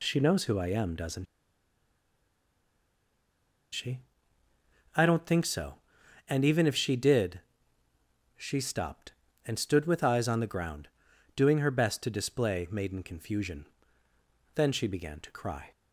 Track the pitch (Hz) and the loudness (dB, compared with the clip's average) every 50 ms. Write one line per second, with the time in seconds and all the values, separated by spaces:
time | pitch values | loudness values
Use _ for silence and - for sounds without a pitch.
0 | - - - 143 131 151 190 185 - - 110 95 87 90 98 110 110 87 82 80 | -6 -2 0 2 4 4 2 2 2 0 0 0 0 0 0 0 -2 -2 -4 -6
1 | 85 82 - 92 92 _ _ _ _ _ _ _ _ _ _ _ _ _ _ _ | -6 -8 -8 -10 -12 _ _ _ _ _ _ _ _ _ _ _ _ _ _ _
2 | _ _ _ _ _ _ _ _ _ _ _ _ _ _ _ _ _ _ _ _ | _ _ _ _ _ _ _ _ _ _ _ _ _ _ _ _ _ _ _ _
3 | _ _ _ _ _ _ _ _ _ _ _ _ _ _ - - - 120 127 127 | _ _ _ _ _ _ _ _ _ _ _ _ _ _ -12 -10 -8 -8 -10 -10
4 | - _ _ _ _ _ _ _ _ _ _ _ _ _ _ _ _ _ _ - | -12 _ _ _ _ _ _ _ _ _ _ _ _ _ _ _ _ _ _ 4
5 | 165 170 170 165 165 - 165 170 165 - - - 76 71 69 _ _ _ _ _ | 6 6 6 2 2 2 2 2 2 0 -4 -6 -6 -8 -12 _ _ _ _ _
6 | _ - - - _ - 139 135 135 143 151 170 165 151 127 - - - 135 123 | _ -20 -20 -20 _ -2 0 4 4 4 4 6 4 2 2 0 0 0 0 4
7 | 123 139 143 120 95 87 - 90 _ _ _ _ _ _ _ _ _ _ _ _ | 6 6 6 6 4 0 -4 -12 _ _ _ _ _ _ _ _ _ _ _ _
8 | _ _ _ _ _ _ _ _ - - - 139 131 - - - 87 76 - _ | _ _ _ _ _ _ _ _ -8 -4 -4 -4 -4 -4 -4 -4 -6 -6 -8 _
9 | _ - _ _ _ _ _ _ _ - 113 - - - 147 147 147 170 170 160 | _ -20 _ _ _ _ _ _ _ -8 -6 -6 0 2 2 2 4 2 0 2
10 | 151 127 120 120 117 120 113 113 117 104 - 92 85 82 76 73 76 - _ _ | 2 2 2 2 2 0 0 0 -2 -2 -4 -6 -6 -6 -8 -12 -14 -18 _ _
11 | _ _ _ _ _ _ _ - 135 143 151 151 143 147 131 127 120 104 - - | _ _ _ _ _ _ _ 2 4 4 4 4 2 0 2 2 0 0 0 -4
12 | - 127 104 104 - - _ - 120 110 95 90 87 82 104 104 98 95 95 92 | -6 -6 -4 -4 -6 -6 _ -2 -2 0 0 -2 -4 -4 -6 -6 -4 -4 -6 -8
13 | 90 - 90 85 - - 104 104 98 90 82 73 73 _ _ _ _ _ _ _ | -8 -10 -12 -14 -8 -6 -4 -4 -4 -6 -8 -12 -14 _ _ _ _ _ _ _
14 | _ _ _ _ _ _ _ _ _ _ _ - 151 143 131 - 123 101 95 87 | _ _ _ _ _ _ _ _ _ _ _ 0 0 0 0 0 -2 -4 -4 -6
15 | 80 78 76 78 - - - - - 104 78 67 - - _ _ _ _ | -8 -10 -12 -12 -16 -18 -18 -10 -8 -8 -8 -8 -12 -18 _ _ _ _